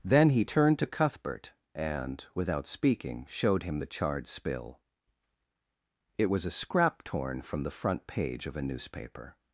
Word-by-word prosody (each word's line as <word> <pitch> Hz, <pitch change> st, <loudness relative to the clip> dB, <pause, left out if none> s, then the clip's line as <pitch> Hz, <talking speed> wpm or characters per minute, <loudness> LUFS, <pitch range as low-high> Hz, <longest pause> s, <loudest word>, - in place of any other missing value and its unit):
Then 150 Hz, +3 st, +8 dB
he 115 Hz, -6 st, +4 dB
turned 150 Hz, +5 st, +5 dB
to -, -, +1 dB
Cuthbert 155 Hz, -3 st, -2 dB, 0.2 s
and, 75 Hz, -4 st, -4 dB
without -, -, -1 dB
speaking, 60 Hz, 0 st, 0 dB
showed 95 Hz, -3 st, +2 dB
him 75 Hz, -4 st, -4 dB
the 70 Hz, -, -4 dB
charred 70 Hz, -3 st, -3 dB
spill. 65 Hz, -2 st, -5 dB, 1.4 s
It 105 Hz, -3 st, +3 dB
was 95 Hz, -2 st, +1 dB
a 90 Hz, -, -2 dB
scrap -, -, +2 dB
torn 65 Hz, -1 st, -4 dB
from 75 Hz, -, -5 dB
the 75 Hz, -, -3 dB
front -, -, -2 dB
page 60 Hz, -1 st, -4 dB
of -, -, -8 dB
a 75 Hz, -, -4 dB
newspaper. 65 Hz, -2 st, -8 dB
75 Hz, 155 wpm, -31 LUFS, 65-100 Hz, 1.4 s, Then